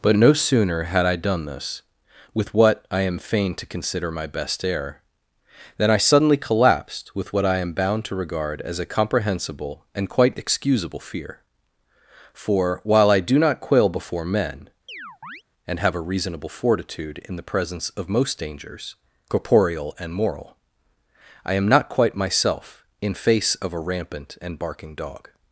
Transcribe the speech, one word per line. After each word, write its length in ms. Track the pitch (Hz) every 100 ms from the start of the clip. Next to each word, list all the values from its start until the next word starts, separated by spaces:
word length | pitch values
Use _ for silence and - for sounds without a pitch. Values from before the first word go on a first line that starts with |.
But 140 | 104
no 180 | 104 120
sooner 500 | 151 - 123 98 82
had 220 | 85 90
I 100 | 90
done 300 | 90 95 90
this, 380 | 76 67 - - _ _ _ - -
with 220 | 107 101
what 300 | 104 110 - _
I 120 | 95
am 180 | 95 87
fain 340 | - 107 98
to 120 | 87 -
consider 420 | 87 - 90 82
my 160 | 80
best 400 | 78 78 71 -
air, 360 | 92 85 71 - _ _ _ _ _ - - -
than 140 | 107
I 60 | 107
suddenly 400 | - 143 151 139
collapsed 800 | - 110 123 80 - - -
with 180 | 98 95
what 120 | 101
I 140 | 95 92
am 140 | 87
bound 320 | 82 95 110
to 100 | 104
regard 460 | 92 85 82 76 76
as 180 | - 87
a 60 |
comprehensible 1000 | 87 - 107 123 107 92 - 73 73 73 _
and 160 | - 95
quite 300 | - 127 -
excusable 600 | - - 139 127 82 -
fear; 420 | - 87 76 - _ _ _ _ _ _ _ - -
for, 460 | - - 98 90 90
while 280 | 107 107 104
I 80 | 101
do 180 | 90 139
not 220 | 160 127
quail 300 | - 135 104
before 360 | 90 - 87
men, 460 | 82 104 78 73 - _ - - - 960 - - _ _ -
and 120 | 90
have 160 | 101
a 120 | 87 82
reasonable 420 | 95 90 82 78
fortitude 680 | - 123 98 82 - 78 73 -
in 80 | 90
the 120 | -
presence 420 | 101 85 85 -
of 180 | - 87
most 300 | 107 135 -
dangers, 580 | 78 73 - 73 - - _ _ _
corporeal 680 | 110 - 117 90 82 73 -
and 160 | 85
moral, 420 | 87 107 73 - _ _ _ _ _ _ _ - -
I 80 | -
am 160 | 98 101
not 220 | 139 -
quite 240 | - 117
myself 680 | 98 95 - 110 - - - _ _
in 140 | 104
face 440 | 92 - 113 - -
of 180 | 90
a 60 | 85
rampant 580 | 80 90 80 73 69 -
and 180 | 87 80
barking 360 | 85 76 78
dog. 340 | 78 76 - - _ _